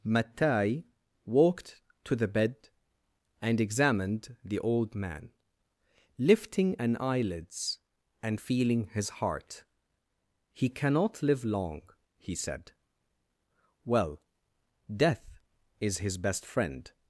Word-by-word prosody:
Mattai 115 +3 +2 0.4
walked 150 - +4 0.2
to 135 - 0
the 115 -3 +1
bed 110 +5 0 0.7
and 115 +1 +2
examined 110 -1 +1
the 105 +2 -3
old 115 0 0
man, 90 -7 -7 0.9
lifting 200 - +4
an 115 -1 +1
eyelids 110 -11 -2 0.4
and 110 -1 -2
feeling 120 -3 +1
his 105 -2 -3
heart. - - -4 0.9
"He 130 - 0
cannot 150 - +1
live 145 -4 +3
long," 95 -8 -3 0.4
he - - -8
said. - - -6 1.1
"Well, 105 -11 +1 0.7
death 105 - +1 0.4
is 105 -3 0
his 95 -1 -3
best 95 +1 -2
friend. 65 -1 -3
115 Hz, 100 wpm, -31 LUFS, 100-130 Hz, 1.1 s, walked